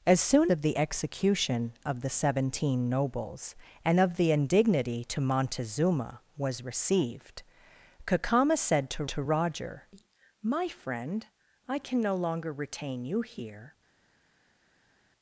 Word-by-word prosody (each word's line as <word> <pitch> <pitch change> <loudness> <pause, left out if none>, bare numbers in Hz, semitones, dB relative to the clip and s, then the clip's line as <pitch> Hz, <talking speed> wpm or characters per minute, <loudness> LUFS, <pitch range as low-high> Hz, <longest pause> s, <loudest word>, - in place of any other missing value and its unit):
As 180 0 +8
soon 290 - +6
of 160 -5 +3
the 155 -1 +1
execution 150 -5 0
of 135 -4 -4
the 135 - -3
seventeen 135 -2 +1
nobles, 125 -4 -3 0.3
and 170 +2 +5
of 185 -2 +4
the 170 -3 +3
indignity 145 - +3
to 145 - -4
Montezuma 130 +1 -1
was 130 -4 -4
received; 130 - -1 0.6
Cacama 245 - +3
said 145 - +2
to 135 +5 -5
to 145 +1 -4
Roger: 155 +2 -2 0.6
"My 305 +11 -1
friend, 140 - -7 0.4
I 275 +2 -2
can 255 -3 -2
no 200 -3 0
longer 165 -2 -3
retain 140 -3 -7
you 205 - -1
here. 115 - -13
150 Hz, 120 wpm, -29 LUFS, 130-185 Hz, 0.6 s, As